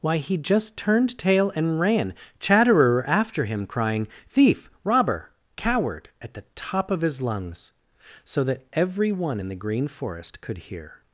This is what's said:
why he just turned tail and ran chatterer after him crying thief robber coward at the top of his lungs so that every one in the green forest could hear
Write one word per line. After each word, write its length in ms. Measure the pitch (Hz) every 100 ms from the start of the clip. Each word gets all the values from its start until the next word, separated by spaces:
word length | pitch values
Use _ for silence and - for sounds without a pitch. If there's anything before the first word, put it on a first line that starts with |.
why 160 | 156 160
he 200 | 139 185
just 380 | 147 208 214
turned 420 | - - 220 247 -
tail 340 | 190 190 196
and 240 | 160 165 160
ran 340 | 185 226 110 - - _
chatterer 640 | - 202 233 185 127 120 127
after 380 | 175 220 -
him 200 | 107 107
crying 420 | 98 - 110 110 107 - _
thief 400 | - 269 - - _
robber 480 | 190 254 180 85 - _ _
coward 540 | - 226 247 135 78 - _
at 120 | 117
the 100 | - -
top 360 | - - 190 190
of 100 | 170
his 200 | 160 135
lungs 500 | 127 104 90 82 - _ _ _ - -
so 180 | - -
that 220 | 131 131 _
every 380 | - 185 185 214
one 280 | 190 165 110
in 120 | 95
the 60 |
green 320 | 92 107 113 147
forest 540 | - 117 85 - -
could 160 | - 92
hear 440 | - 90 76 - _